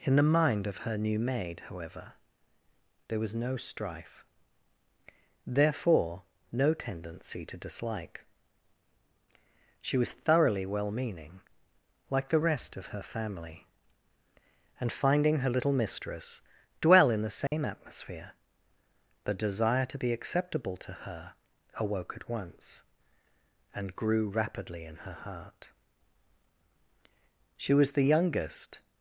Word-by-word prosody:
In 135 - +4
the 145 - +7
mind 155 -10 +4
of 100 - -4
her 115 -2 -3
new 110 0 0
maid, 115 -9 -3
however, - - -10 0.9
there 110 - -2
was 110 0 -3
no 120 +3 -2
strife, 85 -9 -8 1.2
therefore 140 - +3 0.3
no 140 +6 +4
tendency 85 - -8
to - - -10
dislike. - - -7 1.6
She - - -1
was 120 - +2
thoroughly 130 - +4
well 105 +1 -2
meaning, 95 -8 -6 0.7
like 135 0 0
the 160 - +5
rest 155 -8 +1
of 95 - -9
her 105 - -7
family, 90 -8 -7 1.1
and 120 -1 -1
finding 150 +2 +4
her 135 0 +1
little 130 +3 +2
mistress 120 -6 -3 0.4
dwell 180 -3 +10
in 110 -2 +1
the 110 - -2
same 150 +6 -1
atmosphere, - - -8 0.9
the 105 - 0
desire 110 +6 +1
to 140 +2 -9
be 120 -1 0
acceptable 135 - -2
to - - -11
her - - -11 0.4
awoke 100 -5 -3
at - - -14
once, 105 -8 -7 0.9
and 100 -2 -6
grew 110 -1 +1
rapidly 100 -5 -4
in 80 0 -13
her - - -11
heart. - - -13 1.9
She 140 - +1
was 140 0 +6
the 140 -2 +4
youngest 155 - +1
115 Hz, 120 wpm, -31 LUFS, 100-140 Hz, 1.9 s, dwell